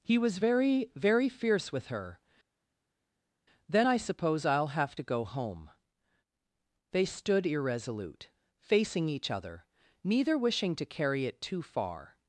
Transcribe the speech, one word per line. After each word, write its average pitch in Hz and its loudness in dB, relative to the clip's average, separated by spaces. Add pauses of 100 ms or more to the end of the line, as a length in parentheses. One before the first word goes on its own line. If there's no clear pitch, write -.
He 233 2
was 226 0
very, 254 2
very 220 2
fierce 220 0
with 131 -4
her. 95 -8 (1500)
"Then 220 4
I 254 4
suppose 160 0
I'll 147 2
have 143 -2
to 139 -6
go 117 -2
home." 101 -6 (1200)
They 185 2
stood 196 0
irresolute, 120 -4 (320)
facing 208 2
each 143 -4
other, 90 -8 (380)
neither 262 2
wishing 220 0
to - -8
carry 139 0
it - -6
too 180 -6
far. 87 -6 (100)